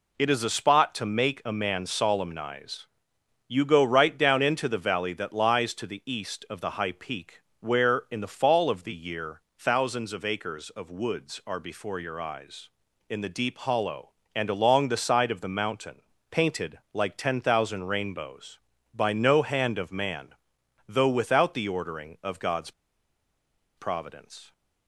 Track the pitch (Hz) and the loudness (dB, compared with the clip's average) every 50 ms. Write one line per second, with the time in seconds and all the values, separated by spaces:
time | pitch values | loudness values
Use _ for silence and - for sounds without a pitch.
0 | _ _ _ - 139 139 143 120 113 110 - - - 147 143 151 151 - - - | _ _ _ -2 2 2 2 2 0 -2 -2 2 4 6 6 6 6 4 0 -6
1 | 117 104 107 113 123 139 135 - - 120 107 107 104 101 98 92 92 87 - - | -4 -2 0 2 0 0 0 -4 -6 -6 -4 -2 -2 -2 -2 -2 -4 -4 -2 0
2 | 117 107 104 98 92 85 82 80 73 71 71 69 69 - - - - _ _ _ | 2 2 2 2 -2 -6 -6 -8 -8 -10 -10 -14 -14 -14 -14 -16 -16 _ _ _
3 | _ _ _ _ _ _ _ _ _ _ 120 135 143 139 151 147 139 117 123 131 | _ _ _ _ _ _ _ _ _ _ 0 0 4 6 8 8 8 8 8 6
4 | 147 165 - 139 151 139 135 131 135 143 156 151 - 127 113 98 82 104 95 90 | 6 6 4 2 4 4 4 4 4 2 2 0 -2 -2 -2 0 0 0 0 0
5 | 90 92 87 85 101 - - 107 110 113 117 120 120 113 - - - 90 101 98 | 0 -2 -4 -6 -8 -6 0 2 4 4 4 2 0 -2 -6 -10 -10 -10 -10 -12
6 | _ 131 127 110 98 - - - - _ 107 90 - 90 - - 101 95 90 _ | _ -8 -8 -8 -8 -10 -12 -14 -10 _ -10 -6 -6 -6 -4 -4 -4 -4 -6 _
7 | - - 131 92 82 - - - _ _ _ _ - 113 120 123 123 123 123 135 | -10 -10 -10 -10 -10 -16 -20 -20 _ _ _ _ -2 0 2 4 4 4 2 0
8 | - _ 120 110 104 - - - 135 139 160 170 175 143 110 90 85 90 90 82 | -2 _ -8 -8 -8 -8 -4 2 4 4 4 4 2 0 -2 -4 -6 -12 -12 -10
9 | 82 87 85 82 80 78 78 - _ _ _ _ - 127 120 131 135 123 110 123 | -10 -10 -8 -8 -10 -10 -12 -16 _ _ _ _ 0 0 2 2 0 -2 -4 -6
10 | 113 101 107 98 98 104 107 104 - 90 80 76 73 - - 107 90 80 87 90 | -6 -6 -8 -6 -4 -4 -4 -4 -6 -10 -10 -10 -12 -14 -12 -12 -12 -12 -8 -6
11 | 113 120 98 73 69 - - - _ - 95 90 78 92 - - - 107 98 90 | -4 -4 -4 -6 -8 -14 -16 -14 _ -8 -8 -8 -8 -12 -14 -10 -8 -8 -6 -6
12 | 85 85 82 82 82 78 73 69 69 71 - - - _ _ _ _ _ _ _ | -8 -8 -8 -8 -8 -8 -10 -12 -14 -18 -20 -20 -20 _ _ _ _ _ _ _
13 | _ _ 113 107 101 95 87 - 123 127 - - - 135 123 117 104 90 76 65 | _ _ -6 -6 -6 -6 -4 -4 -4 -4 -6 -6 -4 -2 0 0 -2 -4 -6 -10
14 | - _ _ _ _ _ _ 113 107 101 101 98 110 117 127 139 143 127 117 110 | -14 _ _ _ _ _ _ -4 -2 -2 0 2 4 6 6 6 4 2 -2 -2
15 | - - 123 120 123 120 110 87 101 95 95 101 104 107 110 107 - - 64 _ | 0 2 2 2 2 2 -2 -4 -4 -4 -2 -2 -2 -2 -4 -6 -12 -16 -16 _
16 | _ _ _ _ _ _ - 160 165 160 - - 95 78 - - _ _ - 107 | _ _ _ _ _ _ 0 0 0 0 0 -4 -8 -8 -8 -16 _ _ -2 -2
17 | 104 95 - - - 135 131 123 - 123 117 113 113 107 110 95 90 92 101 101 | -2 -2 -2 -4 -2 -2 -2 0 2 2 2 2 2 0 -4 -8 -4 -4 -4 -4
18 | 101 101 90 80 76 67 67 69 - - - _ _ _ _ _ _ _ _ 113 | -4 -4 -6 -8 -10 -10 -12 -16 -20 -20 -20 _ _ _ _ _ _ _ _ -2
19 | 107 107 107 107 117 131 143 156 143 - 139 135 131 120 110 98 90 82 98 95 | 0 0 2 4 4 6 6 6 4 2 0 0 0 0 -2 -4 -6 -6 -6 -4
20 | 101 98 85 73 67 - - _ _ _ _ _ _ _ _ _ _ - 110 131 | -4 -4 -4 -8 -10 -16 -20 _ _ _ _ _ _ _ _ _ _ -2 2 4
21 | 135 135 127 120 110 - 127 139 170 175 - 131 107 101 92 92 85 85 80 78 | 4 4 4 2 2 4 4 4 4 2 0 -4 -4 -2 -4 -4 -4 -6 -8 -10
22 | 76 78 82 _ - 98 90 82 - 92 85 82 78 - _ _ _ _ _ _ | -12 -14 -18 _ -8 -8 -8 -4 -2 -2 -2 -2 -4 -8 _ _ _ _ _ _
23 | _ _ _ _ _ _ _ _ _ _ _ _ _ _ _ _ - 104 90 85 | _ _ _ _ _ _ _ _ _ _ _ _ _ _ _ _ -4 -4 -4 -4
24 | 76 73 73 73 - _ - - - - _ _ _ _ _ _ _ | -6 -10 -16 -18 -20 _ -20 -20 -20 -20 _ _ _ _ _ _ _